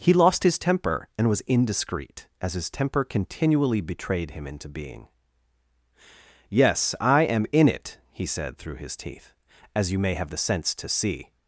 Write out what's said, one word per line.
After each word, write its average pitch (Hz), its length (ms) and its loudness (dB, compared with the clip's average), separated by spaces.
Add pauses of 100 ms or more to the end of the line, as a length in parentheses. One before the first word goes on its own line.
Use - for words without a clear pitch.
He 180 120 6
lost 175 280 6
his 175 160 2
temper 170 580 0
and 113 140 2
was 107 120 2
indiscreet, 107 840 -2 (140)
as 90 140 -4
his 87 160 -4
temper 139 320 -2
continually 127 800 0
betrayed 85 500 -4
him 73 160 -10
into 71 200 -12
being. 69 420 -12 (1400)
"Yes, 113 500 2
I 135 220 4
am 113 300 2
in 151 180 6
it," - 300 -6 (140)
he 92 120 -6
said 73 320 -6
through 76 180 -10
his 67 200 -12
teeth, - 380 -16 (420)
"as 98 160 0
you 95 80 0
may 95 160 0
have 82 140 -6
the 87 80 -8
sense - 380 -2
to - 120 -12
see. - 460 -4 (160)